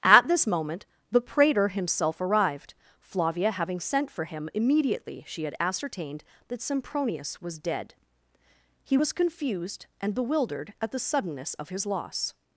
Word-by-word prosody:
At -, -, +11 dB
this 345 Hz, -7 st, +4 dB
moment 165 Hz, -1 st, -2 dB, 0.3 s
the 245 Hz, -, +6 dB
praetor 285 Hz, -6 st, +5 dB
himself 170 Hz, -4 st, 0 dB
arrived, 185 Hz, -6 st, +1 dB, 0.3 s
Flavia 175 Hz, +3 st, 0 dB
having 180 Hz, -2 st, -3 dB
sent 275 Hz, -, 0 dB
for 160 Hz, -, -5 dB
him 155 Hz, -1 st, -7 dB
immediately 270 Hz, +6 st, +1 dB
she 160 Hz, -, -6 dB
had 150 Hz, -, -4 dB
ascertained 175 Hz, -, -3 dB, 0.2 s
that 245 Hz, -1 st, -7 dB
Sempronius 265 Hz, -, -3 dB
was 170 Hz, -2 st, -7 dB
dead. -, -, -4 dB, 0.9 s
He 270 Hz, -, +3 dB
was 290 Hz, +3 st, +4 dB
confused 280 Hz, -, -2 dB
and 200 Hz, +1 st, -1 dB
bewildered 255 Hz, -5 st, -1 dB
at 225 Hz, -1 st, -3 dB
the 260 Hz, -, -3 dB
suddenness 165 Hz, -, -2 dB
of 150 Hz, +3 st, -10 dB
his 190 Hz, +2 st, -3 dB
loss. 200 Hz, -1 st, -2 dB
200 Hz, 150 wpm, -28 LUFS, 170-265 Hz, 0.9 s, At